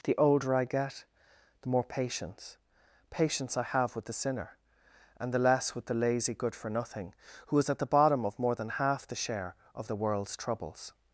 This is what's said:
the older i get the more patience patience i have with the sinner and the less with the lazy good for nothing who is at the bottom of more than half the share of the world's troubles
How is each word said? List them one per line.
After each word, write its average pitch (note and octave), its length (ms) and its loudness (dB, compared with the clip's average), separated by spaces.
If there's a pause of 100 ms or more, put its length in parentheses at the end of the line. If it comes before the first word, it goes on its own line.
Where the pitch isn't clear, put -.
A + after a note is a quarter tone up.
the - 140 0
older C#3+ 380 4
i B2+ 100 2
get C3+ 400 -4 (560)
the C3 80 -6
more B2+ 140 2
patience - 720 -6 (540)
patience D3+ 460 -2
i B2 60 -2
have B2+ 300 0
with A2+ 120 -6
the A#2+ 80 -10
sinner B2+ 440 -4 (600)
and B2 160 -4
the B2+ 60 2
less B2+ 360 4
with A#2+ 100 -8
the - 80 -2
lazy A#2+ 400 2
good A#2 220 -2
for - 140 -8
nothing G#2+ 440 -6 (340)
who D3+ 120 2
is C#3+ 100 2
at C#3 100 0
the C3+ 140 0
bottom D3 320 6
of G#2 140 -2
more B2 160 2
than A2 140 -6
half C#3 360 0
the B2 100 -8
share G2+ 400 -4 (200)
of A2 140 -8
the A2 80 -4
world's G2+ 400 -2
troubles - 580 -8 (200)